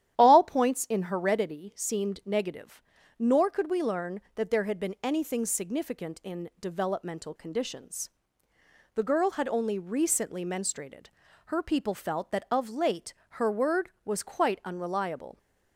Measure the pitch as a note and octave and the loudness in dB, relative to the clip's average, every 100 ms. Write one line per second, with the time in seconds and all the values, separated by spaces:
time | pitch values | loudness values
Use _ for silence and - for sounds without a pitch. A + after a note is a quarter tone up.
0 | _ - B3 D4+ E4+ C4 B3 C4 - G#3+ | _ 6 10 10 8 2 2 0 -2 -2
1 | F3 F#3+ F#3 G#3+ F3+ D3+ G3 - - G#3+ | 0 0 0 0 -2 -6 -14 -8 -4 -2
2 | G3+ G3 G3 G#3 F#3 D#3+ - - _ _ | -2 -4 -2 -2 -2 -8 -16 -20 _ _
3 | - _ A#3 C4+ F#4+ - D#4 F#4 C#4 F#3 | -20 _ 4 6 4 2 0 0 0 -2
4 | F3 G3 _ - A3 A3+ G3+ G3 F#3+ G3 | -4 -8 _ -6 0 0 0 -2 -4 -4
5 | B3+ D#4 D#4 A#3+ A3+ - F3 C4+ - A#3+ | -2 -2 0 -2 -2 -2 -2 -4 -4 -8
6 | E3 E3 F#3+ F3 E3+ _ F#3+ E3+ F#3+ G3 | -8 -10 -10 -10 -10 _ -8 -2 -2 -2
7 | F3 E3 D#3 D#3 E3 E3 C4 C3 - - | -6 -10 -12 -12 -6 -6 -6 -10 -12 -10
8 | - _ _ _ _ _ _ _ _ - | -10 _ _ _ _ _ _ _ _ -4
9 | A3 D4+ F#4+ E4 C4 A#3 A3 G3+ F3 B3 | 0 2 2 0 -2 0 0 -4 -4 0
10 | E4 - A3+ F3+ F3 F#3 F#3+ - C#3 - | 2 0 -2 -4 -4 -2 -4 -6 -12 -18
11 | - _ _ - - D#4+ D#4+ D4 - F3+ | -20 _ _ -20 -4 -4 0 -2 0 -4
12 | - D#3+ G3 G3 - B3+ A3+ A#3 E4 F3 | -2 -4 -2 -6 0 -2 -2 0 0 0
13 | - - _ - A3+ G#3+ C#4 F4 F4+ _ | -8 -20 _ -2 0 2 2 0 -2 _
14 | - G3+ - - D4+ F#3+ F#3 F3+ F3 F#3+ | -6 -6 -6 0 0 0 -6 -6 -4 -2
15 | F#3+ D3+ A#1+ - _ _ _ | -2 -6 -12 -18 _ _ _